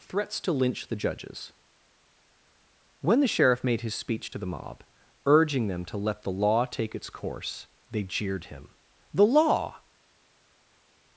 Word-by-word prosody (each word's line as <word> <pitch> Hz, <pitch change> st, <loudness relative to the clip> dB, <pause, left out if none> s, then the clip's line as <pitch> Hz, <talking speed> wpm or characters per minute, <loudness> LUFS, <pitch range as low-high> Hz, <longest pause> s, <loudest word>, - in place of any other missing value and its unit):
Threats 205 Hz, +2 st, -3 dB
to 180 Hz, -, 0 dB
Lynch 130 Hz, -5 st, 0 dB
the 115 Hz, -, -4 dB
Judges 105 Hz, -, -6 dB, 1.5 s
When 210 Hz, -, +4 dB
the 285 Hz, -, +5 dB
sheriff 125 Hz, -, +4 dB
made 120 Hz, -3 st, +1 dB
his 115 Hz, -3 st, -4 dB
speech 110 Hz, 0 st, -4 dB
to -, -, -8 dB
the -, -, -7 dB
mob, 90 Hz, -, -9 dB, 0.4 s
urging 145 Hz, -6 st, +5 dB
them 90 Hz, -2 st, -4 dB
to 105 Hz, -, -7 dB
let 105 Hz, +1 st, -3 dB
the 95 Hz, -, -4 dB
law 105 Hz, +5 st, +3 dB
take 110 Hz, -3 st, -5 dB
its -, -, -8 dB
course -, -, -7 dB, 0.2 s
they 105 Hz, -2 st, -2 dB
jeered 95 Hz, -1 st, -3 dB
him. -, -, -16 dB, 0.4 s
The 205 Hz, -, +8 dB
law! 305 Hz, +7 st, +3 dB
115 Hz, 150 wpm, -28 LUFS, 105-150 Hz, 1.5 s, The